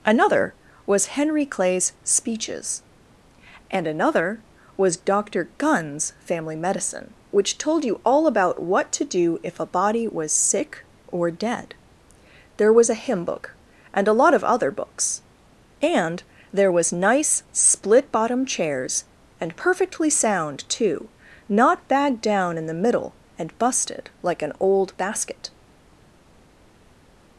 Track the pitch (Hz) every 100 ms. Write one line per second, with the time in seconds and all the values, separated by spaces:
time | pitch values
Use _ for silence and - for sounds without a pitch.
0 | - 226 403 147 185 - _ - - 202
1 | - 269 294 302 277 - 185 185 - -
2 | - - - 220 - 76 - - _ _
3 | _ - _ _ - - _ 190 160 156
4 | 247 247 170 220 - _ - - 190 175
5 | - 196 208 202 160 - 294 240 156 143
6 | - - - 170 160 156 175 196 - -
7 | - - _ 202 196 - 302 320 269 -
8 | 220 277 320 220 180 - 170 214 - -
9 | 285 190 170 165 - - 160 180 202 233
10 | 226 165 156 - - - - - - -
11 | - 175 170 170 214 240 - - _ _
12 | _ - - - - - 214 226 233 -
13 | - 190 170 73 - - - - - 196
14 | 202 220 311 247 - 233 139 - - -
15 | - - _ _ _ _ _ _ 302 302
16 | 165 170 - - - 190 196 175 165 175
17 | 196 269 311 - - - - - 190 226
18 | - 226 226 247 262 - 160 135 131 -
19 | - _ _ _ 170 - 359 370 381 -
20 | 311 226 220 190 156 135 - - 214 143
21 | - _ - - - 202 277 359 _ 269
22 | 285 226 - 202 180 165 160 165 220 202
23 | - - _ - 160 - 233 254 - -
24 | - _ 180 165 151 - 190 196 190 -
25 | 190 226 - - - _ _ _ _ _
26 | - _ _ - _ _ _ _ _ _
27 | _ _ _